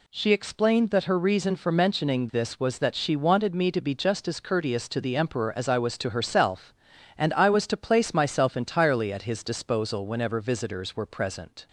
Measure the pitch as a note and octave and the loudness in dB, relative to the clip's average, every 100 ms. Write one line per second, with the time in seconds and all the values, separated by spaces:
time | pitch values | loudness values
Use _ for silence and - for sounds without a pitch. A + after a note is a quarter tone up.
0 | _ - G#3+ G3+ - - A3 A3+ A3+ G3 | _ -4 2 2 0 0 2 4 2 0
1 | F3+ F#3 F#3 G#3 F#3+ F#3 F3 E3 F#3+ - | 2 0 2 2 0 -2 0 4 2 2
2 | D3 B2+ A#2+ A#2 A#2 - C3 A#2+ C3 - | 0 0 0 -2 -4 -2 -4 0 -2 -2
3 | - D3+ D#3 G3 G#3 F3 F3+ F3 C#3+ C3+ | -2 0 2 2 2 0 0 0 -2 0
4 | F#3 G3+ - D#3+ - F#3 D3+ A#2+ - C#3 | 0 0 -4 -8 -2 -2 0 -2 -2 -4
5 | C3 B2+ D#3+ B2+ A2 - B2+ B2 A#2+ - | -2 -2 -2 -2 -4 -2 0 0 0 -4
6 | B2+ A2 A#2 G#3 A2+ F#2 - _ _ - | -4 -4 0 2 2 0 -14 _ _ -20
7 | - - D#3 - G3+ G#3 - - - A3+ | -20 -2 0 4 4 4 0 -6 2 2
8 | A3+ E3 D3 - C3 C3 B2 F3 D#3+ B2 | 2 0 0 2 0 0 -2 2 2 2
9 | G#2 G2 A#2+ A2 - A2+ - A2+ A2 G#2 | 0 -4 -6 -6 -4 -8 -2 -2 0 -4
10 | G2 A#2 A#2 A2+ A2 A#2+ A2+ F#2 F#2 - | -4 -4 -2 -2 -2 -4 -4 -6 -8 -8
11 | G#2 - G2 - E2 - - | -8 -4 -4 -4 -14 -18 -20